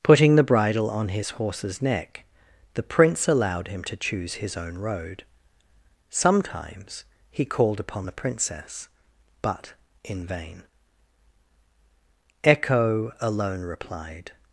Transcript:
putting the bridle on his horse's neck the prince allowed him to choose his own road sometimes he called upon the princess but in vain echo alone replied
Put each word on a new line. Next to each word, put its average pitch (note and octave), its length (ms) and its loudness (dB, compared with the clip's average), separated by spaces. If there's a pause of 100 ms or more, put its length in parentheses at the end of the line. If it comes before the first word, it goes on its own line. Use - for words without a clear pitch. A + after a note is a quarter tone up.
putting D3+ 320 8
the D3+ 80 8
bridle A2 460 2
on G#2+ 200 -2
his G2+ 220 -4
horse's G2+ 500 -6
neck B2+ 440 -4 (480)
the A#2 100 -4
prince - 440 4
allowed G2 400 0
him F#2+ 180 -8
to - 100 -10
choose F2+ 400 -6
his G2 220 -8
own E2+ 200 -8
road F#2 460 -8 (840)
sometimes F#2+ 960 0 (240)
he - 160 -2
called G#2+ 340 2
upon G2+ 280 -8
the A#2 80 -8
princess - 760 -8 (540)
but - 300 -4 (300)
in F#2 220 -8
vain F2 380 -10 (1800)
echo A#2 680 4 (100)
alone G#2 420 -2
replied E2 680 -10 (220)